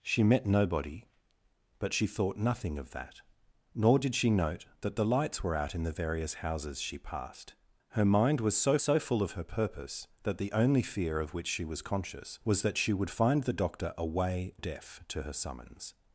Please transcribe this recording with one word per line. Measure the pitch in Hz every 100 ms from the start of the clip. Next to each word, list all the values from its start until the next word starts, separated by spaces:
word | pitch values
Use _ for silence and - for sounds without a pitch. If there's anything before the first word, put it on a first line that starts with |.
She | - -
met | 107 123 101
nobody, | 101 98 82 67 82 - _ _ _ _ _ _ _
but | 98
she | - 107
thought | - 98 104
nothing | 113 117 87 73
of | 65
that, | - 65 - _ _ _ _ _
nor | - 110 135
did | 139
she | 120 120
note | 104 80 87 - _
that | 104
the | 104
lights | 107 127 151 -
were | 92
out | 78 73
in | 82
the | 82
various | 78 82 80 80
houses | - 82 80 73 71
she | - 69
passed. | - 71 64 - - _ _ _ _
Her | 117
mind | 101 101 123 147
was | 110 -
so | 139 143
so | - 147
full | - 117
of | 95
her | -
purpose | - - 104 - 69 - - _
that | - 92
the | 101
only | 107 123 139
fear | - - 85 78
of | 78
which | 87 85
she | -
was | 80 76
conscious | - 98 92 69 - -
was | 113 101
that | 107 -
she | -
would | 98 92
find | - 117 143
the | 127
doctor | 95 90 - 85 -
away | 82 82 92 92 90 -
deaf | 87 73 - - -
to | 78
her | 71
summons. | 71 78 62 60 - - _ _